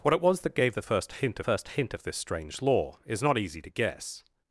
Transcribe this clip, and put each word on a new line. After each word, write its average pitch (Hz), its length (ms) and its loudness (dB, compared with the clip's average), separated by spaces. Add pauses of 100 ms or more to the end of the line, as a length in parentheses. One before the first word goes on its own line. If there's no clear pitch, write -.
What 147 140 4
it 165 60 0
was 180 200 4
that 160 140 -4
gave 123 220 2
the 101 80 -4
first - 300 0
hint - 280 -2
first - 280 0
hint - 260 -2
of - 100 -12
this - 140 -6
strange 80 420 -6
law 117 460 2
is 110 160 -4
not 147 160 2
easy 82 240 -4
to - 80 -16
guess. - 520 -4 (280)